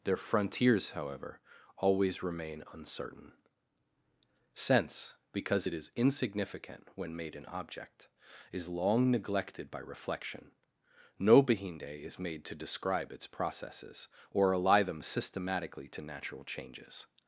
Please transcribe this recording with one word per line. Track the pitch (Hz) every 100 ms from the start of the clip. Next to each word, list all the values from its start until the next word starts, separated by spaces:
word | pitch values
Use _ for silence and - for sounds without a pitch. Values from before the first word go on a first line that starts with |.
Their | - 92
frontiers, | - 110 98 - 123 104 -
however, | 90 71 67 - - _ - - -
always | 98 98 95 90
remain | 90 85 80 78 -
uncertain. | 80 76 - - - - _ _ _ _ _ _ _ _ _ _ _ _
Sense, | - - 127 80 - - - _
because | 101 - 98
it | 90
is | 82 - -
insignificant | 127 135 120 101 98 82 - - -
when | - 85 82
made | 82
an | 73 -
object, | 92 82 - - _ - _ - - -
is | 92 85
long | 87 95 117 127
neglected | 120 98 98 92 - 71
by | 69
reflection. | 65 71 - 80 - - - _ _ _ _ - - _
No | 98 123
behinde | 135 107 98 80 71 76
is | 78 -
made | 90 78
to | -
describe | 78 78 - 95 92 78
its | - -
processes | - 110 - - - - - - - -
or | 98 95
ally | 92 92 104
them | 92 80
systematically | - - - 95 92 92 82 - 69
to | -
natural | 76 71 - 67
changes. | 69 - 65 64 - - - _